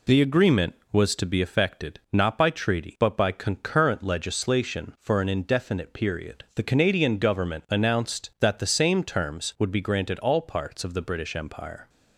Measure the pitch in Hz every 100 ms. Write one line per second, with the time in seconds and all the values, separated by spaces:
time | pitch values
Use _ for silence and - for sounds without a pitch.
0 | - 135 139 156 196 110 85 - _ 104
1 | 101 - 90 92 90 - 92 - 76 -
2 | _ 101 104 - 160 160 - 87 - -
3 | 110 - 95 95 - 92 - 156 156 104
4 | 95 87 87 - - 127 117 - 82 -
5 | - 101 95 95 87 127 - 95 - -
6 | 107 82 82 - - - 107 131 175 196
7 | 143 104 110 95 87 80 _ 104 113 117
8 | 113 - - _ 110 - 98 - 160 190
9 | 180 - 76 80 - - 104 101 95 101
10 | 92 90 120 160 - 85 73 - 90 90
11 | 82 85 78 82 78 - 78 78 - _
12 | _